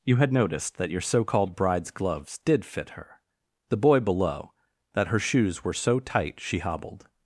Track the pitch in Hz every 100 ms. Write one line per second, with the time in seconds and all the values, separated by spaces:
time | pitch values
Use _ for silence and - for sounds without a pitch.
0 | - 123 143 131 98 78 - - 90 87
1 | - 120 110 107 98 87 95 90 82 -
2 | 92 76 71 - - 143 - - - -
3 | - - _ _ _ _ _ 107 143 135
4 | 101 92 90 71 - _ _ _ _ -
5 | 101 110 - 135 101 85 90 90 - 127
6 | 131 113 78 - - 87 92 80 - 101
7 | - _